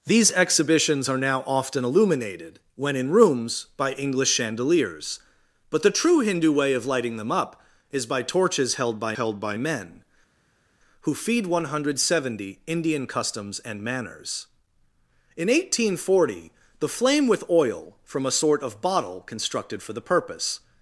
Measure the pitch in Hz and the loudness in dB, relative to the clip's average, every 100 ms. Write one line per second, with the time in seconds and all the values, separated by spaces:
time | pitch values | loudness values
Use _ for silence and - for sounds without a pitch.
0 | - 220 202 185 180 - 147 160 - 143 | 4 4 4 4 2 2 4 4 4 0
1 | 131 131 135 131 135 135 127 139 123 160 | 0 0 0 -2 0 -2 0 -4 2 4
2 | 208 143 110 87 82 _ _ - 143 135 | 4 2 -4 -10 -16 _ _ -6 -4 -2
3 | 131 196 208 127 113 - - - 135 135 | 2 6 6 6 -2 -8 -10 -4 -4 -2
4 | 139 131 135 - 113 113 131 170 107 78 | -2 0 0 0 -2 -2 2 2 2 -6
5 | - - _ _ _ _ _ 156 202 - | -12 -12 _ _ _ _ _ 2 2 2
6 | 320 330 214 175 160 147 139 131 120 127 | 2 4 2 2 2 4 2 0 0 -2
7 | 120 113 107 175 - - _ _ _ 139 | -2 -6 -2 -2 -2 -10 _ _ _ -8
8 | 117 131 120 180 185 - 123 - 120 107 | -4 -4 0 0 0 0 -2 0 -2 -2
9 | 110 107 113 101 104 104 147 139 87 - | -4 -2 -4 -4 -6 -4 -4 -6 -8 -20
10 | _ _ _ _ _ _ _ _ _ _ | _ _ _ _ _ _ _ _ _ _
11 | - 139 - 240 185 170 151 151 147 135 | -4 -4 -2 -2 0 -2 -2 -4 -4 -2
12 | - 170 131 107 98 95 - 165 160 151 | 0 0 -2 -8 -10 -12 -6 -4 -2 -4
13 | 127 127 110 110 101 98 120 104 110 127 | -4 -6 -6 -8 -10 -12 -10 -8 -6 -6
14 | 98 78 - - - _ _ _ _ _ | -8 -12 -12 -12 -12 _ _ _ _ _
15 | _ _ _ - 175 294 - - 220 175 | _ _ _ -4 2 2 2 0 0 0
16 | - 190 143 90 82 _ _ _ 147 - | 4 4 4 0 -14 _ _ _ -6 0
17 | 247 294 269 196 - 170 131 87 80 _ | 2 4 4 2 4 4 4 0 -12 _
18 | _ 143 131 - 151 147 135 - 180 185 | _ -4 -2 2 2 2 0 -4 0 0
19 | 101 90 - 110 - 117 - 101 - 110 | -2 -10 -12 -8 -4 -4 -6 -10 -8 -12
20 | - 175 - 85 - - _ _ | 0 0 0 -8 -6 -8 _ _